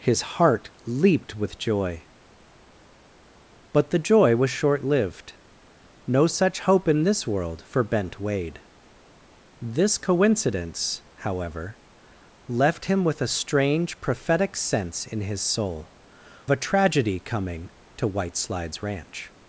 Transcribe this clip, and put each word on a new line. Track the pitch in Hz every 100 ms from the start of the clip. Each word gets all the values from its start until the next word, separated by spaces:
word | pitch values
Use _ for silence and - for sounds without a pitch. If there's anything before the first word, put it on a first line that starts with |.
His | - 113
heart | - - 170 110 - - -
leaped | 123 190 143 -
with | 107 104 -
joy. | - 101 92 82 - - - - - - - - - - - - - - - - -
But | 147 147
the | 175
joy | 156 220 139
was | 117 135
short | - 147 143
lived. | 131 143 95 - - - - - - - - - -
No | 127
such | 165 - 185 -
hope | - 190 175
in | 151
this | 170 208 -
world | 98 85 82 -
for | 135
Bent | 107 110 90 -
Wade! | 104 101 85 78 - - - - - - - - - -
This | 117 120 208 -
coincidence, | - 175 208 214 135 98 85 - - - - -
however, | 107 92 87 80 90 - - - - - - - -
left | 120 143 165
him | - 196
with | 175 143
a | 120
strange, | - - 143 139 156 170 -
prophetic | - - - 165 240
sense | - - 120 87 -
in | - 113
his | 101 101
soul | - - 98 78 78 - - - - - -
a | 135
tragedy | - 196 196 151 107 90
coming | - 113 92 85 85 - - -
to | 113
White | 98 87 -
Slides | - 92 85 -
Ranch. | 104 95 71 - - -